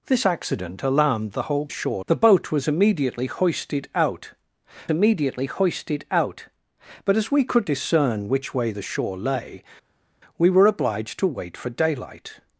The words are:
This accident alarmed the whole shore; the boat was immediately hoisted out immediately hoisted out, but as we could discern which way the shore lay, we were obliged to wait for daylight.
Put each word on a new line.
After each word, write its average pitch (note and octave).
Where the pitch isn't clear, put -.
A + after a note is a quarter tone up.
This B3+
accident F#2+
alarmed C3+
the C3
whole D3
shore; G#2
the E3
boat G#3+
was D3
immediately D3
hoisted -
out C#3+
immediately D#3
hoisted D#3
out, -
but G3+
as G#3+
we C#4
could A#3+
discern C3
which C3+
way A#2+
the G#2
shore G2
lay, G#2
we F3
were F#3+
obliged A#2
to F#3+
wait G2
for -
daylight. B2